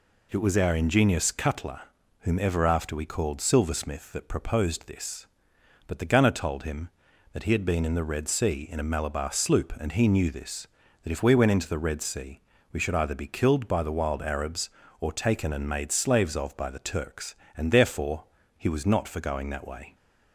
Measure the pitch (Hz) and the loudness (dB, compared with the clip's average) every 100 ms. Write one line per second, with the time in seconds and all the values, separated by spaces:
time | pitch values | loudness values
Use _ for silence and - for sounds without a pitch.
0 | _ _ _ 101 104 95 90 80 80 104 | _ _ _ 0 2 4 4 4 4 6
1 | 104 82 - - 143 - 76 65 - _ | 6 4 0 0 -2 -2 -8 -12 -18 _
2 | _ _ - 87 98 87 82 82 - 76 | _ _ -2 0 0 2 4 2 0 -8
3 | 80 - 78 71 - 135 87 73 - 71 | -6 -4 -4 -2 4 4 4 -2 -6 -10
4 | - - _ - - 113 90 80 - - | -10 -12 _ -6 -2 0 0 -2 -10 -12
5 | - - - _ _ _ _ _ - - | -12 -12 -16 _ _ _ _ _ -12 -10
6 | 85 123 131 - 78 69 80 76 85 _ | 2 6 6 2 -4 -4 -6 -6 -8 _
7 | _ _ _ - - 110 92 85 80 85 | _ _ _ -8 0 0 2 0 2 0
8 | 78 76 78 - 113 69 76 80 76 80 | 0 -4 -4 0 0 -2 -6 -6 -2 -2
9 | 76 73 69 - - 135 78 - 78 87 | -2 -4 -4 -4 2 2 0 -8 -4 2
10 | 117 98 87 67 - - - _ _ _ | 4 4 2 -2 -12 -14 -16 _ _ _
11 | 82 82 113 127 110 98 - 80 80 78 | -8 0 4 6 6 4 0 -4 -2 -4
12 | - - 67 65 _ _ _ 85 - 87 | -6 -8 -12 -16 _ _ _ -4 -2 0
13 | 76 69 73 - 127 143 113 87 78 80 | -2 -4 -8 0 2 2 0 -2 0 0
14 | 80 71 76 73 76 82 - _ - _ | 0 -2 -2 -2 -4 -6 -10 _ -20 _
15 | 80 - 117 110 82 71 73 73 73 - | -6 -2 -2 0 -2 -4 -4 -4 -4 -4
16 | - 120 90 73 69 - 67 67 - 90 | 2 2 2 -2 -6 -6 -8 -8 -6 -6
17 | 65 - - - - - 80 120 120 - | -6 -12 -14 -14 -18 -6 4 6 4 0
18 | 73 76 - _ _ _ 92 78 82 104 | -4 -6 -10 _ _ _ -2 0 2 0
19 | - - 78 69 69 69 65 65 - _ | -2 -8 -4 -4 -6 -8 -10 -14 -16 _
20 | _ _ _ | _ _ _